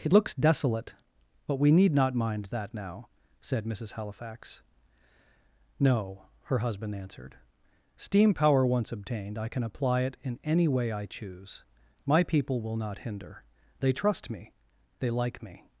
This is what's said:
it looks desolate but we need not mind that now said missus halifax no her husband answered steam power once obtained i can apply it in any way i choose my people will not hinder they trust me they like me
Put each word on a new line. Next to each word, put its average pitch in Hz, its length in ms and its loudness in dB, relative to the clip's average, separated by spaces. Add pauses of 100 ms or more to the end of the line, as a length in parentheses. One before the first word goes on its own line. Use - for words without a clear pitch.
it 147 100 4
looks 208 200 6
desolate 127 600 0 (520)
but 139 120 0
we 147 120 8
need 180 220 6
not 131 220 2
mind 110 300 -2
that 104 280 -8
now 101 360 -10 (300)
said 113 280 -4
missus 113 240 -6
halifax 110 720 -12 (1160)
no 107 460 0 (200)
her 127 140 0
husband 107 360 -4
answered 95 400 -14 (640)
steam 208 360 4
power 143 320 4
once 123 260 0
obtained 104 460 -6
i 110 100 -6
can 123 160 -4
apply 123 380 0
it 127 220 -4
in 123 200 -6
any 165 240 2
way 123 240 0
i 104 140 -6
choose 98 580 -14 (400)
my 156 200 4
people 135 380 0
will 110 160 -4
not 107 280 -6
hinder 101 380 -10 (360)
they 131 140 2
trust - 340 -2
me 101 260 -12 (440)
they 123 140 -2
like 120 320 -4
me 92 240 -16 (140)